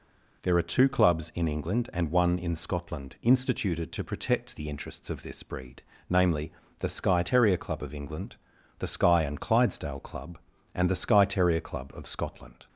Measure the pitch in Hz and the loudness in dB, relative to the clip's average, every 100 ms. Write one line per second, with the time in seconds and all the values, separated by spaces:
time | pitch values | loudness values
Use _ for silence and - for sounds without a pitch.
0 | _ _ _ _ 92 87 - - 135 - | _ _ _ _ 2 2 2 4 4 6
1 | 98 82 80 - 80 76 78 110 - 87 | 4 4 -4 -2 0 0 -2 -2 -2 -2
2 | 80 87 87 90 87 82 - 87 - 73 | 2 2 2 2 -2 -4 -2 -4 -4 -8
3 | 67 - 117 127 - 113 98 82 80 - | -8 -4 2 2 2 -2 -2 -2 -4 -6
4 | 90 95 - 123 - - 76 73 69 - | -6 -6 -2 -2 -2 -8 -6 -6 -8 -10
5 | - 76 76 - - 67 65 65 _ - | -8 -8 -6 -10 -8 -10 -10 -18 _ -20
6 | _ 90 92 76 78 - _ _ 87 - | _ 2 4 2 -4 -12 _ _ -4 0
7 | 104 90 87 127 113 90 - 78 69 71 | 2 2 2 4 4 2 -2 -6 -6 -8
8 | 71 76 107 - _ _ _ _ 90 - | -6 -6 -8 -12 _ _ _ _ -6 2
9 | 90 85 73 73 - 113 120 - 78 69 | 4 4 2 -4 0 2 2 0 -6 -8
10 | - 65 73 85 _ _ _ - 90 92 | -8 -10 -10 -14 _ _ _ -2 0 0
11 | - 104 98 98 90 82 - 67 67 - | 4 4 4 4 2 2 -2 -8 -8 -12
12 | 76 - 73 - 64 60 - | -8 -6 -6 -8 -18 -18 -20